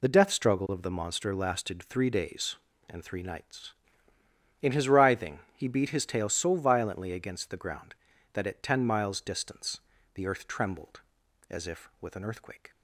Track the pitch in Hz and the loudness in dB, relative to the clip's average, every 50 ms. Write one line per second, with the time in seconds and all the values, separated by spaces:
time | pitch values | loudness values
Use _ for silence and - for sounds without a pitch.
0 | - 131 147 190 196 196 - - - 113 101 92 98 95 98 90 90 92 92 87 | 2 6 6 6 6 6 2 2 4 4 4 4 0 -4 -4 -4 -4 -4 -4 -4
1 | 85 87 - - - 104 98 95 95 92 90 - - - 95 90 - - - 127 | -4 -4 -6 -4 -4 -2 -2 0 -2 -2 -2 -4 -6 -8 -10 -10 -12 -4 0 0
2 | 131 127 113 98 82 73 - - - - - - _ _ _ _ _ - 80 85 | 2 2 2 0 -2 -2 -6 -6 -6 -6 -8 -10 _ _ _ _ _ -14 -14 -14
3 | - - - 90 87 92 85 78 - _ - - - - - _ _ _ _ _ | -12 -10 -10 -8 -6 -8 -8 -10 -12 _ -20 -20 -20 -20 -20 _ _ _ _ _
4 | _ _ _ _ _ _ _ _ _ _ _ _ - 139 123 147 135 131 139 139 | _ _ _ _ _ _ _ _ _ _ _ _ 0 2 2 2 4 8 8 10
5 | 139 131 123 117 - 80 - - - _ _ _ 139 127 123 135 139 139 160 143 | 10 10 8 4 -2 -10 -10 -14 -18 _ _ _ -6 -2 0 0 0 0 0 -4
6 | - - - 113 107 104 - - - 175 185 175 143 135 123 120 113 104 - - | -2 -2 -2 -2 0 0 0 0 2 2 0 2 4 4 4 6 4 0 -2 -6
7 | 92 92 90 92 - 98 90 - - _ - 90 - 90 78 69 - - - _ | -6 -6 -6 -6 -6 -8 -10 -10 -10 _ -10 -8 -6 -8 -8 -8 -12 -18 -20 _
8 | _ _ _ _ _ _ _ 107 92 101 - _ - - 135 131 127 117 110 107 | _ _ _ _ _ _ _ -4 -4 -4 -6 _ -2 0 0 2 4 2 2 2
9 | 104 98 98 - _ - 95 - - - - - - - - - _ _ _ _ | 0 -2 -4 -6 _ -6 -6 -6 -6 -8 -12 -10 -10 -10 -10 -10 _ _ _ _
10 | _ _ _ - 92 95 95 - - - - - 117 98 92 80 - - - - | _ _ _ -6 -4 -4 -4 -4 -8 -12 -4 -2 -2 -2 -2 -8 -10 -16 -20 -20
11 | _ _ _ _ _ _ _ _ _ _ - 87 80 87 82 - - - _ _ | _ _ _ _ _ _ _ _ _ _ -10 -8 -6 -8 -10 -10 -14 -20 _ _
12 | - 87 - 95 98 107 113 - - - - - _ - _ _ | -14 -10 -10 -6 -6 -6 -8 -8 -14 -20 -20 -20 _ -20 _ _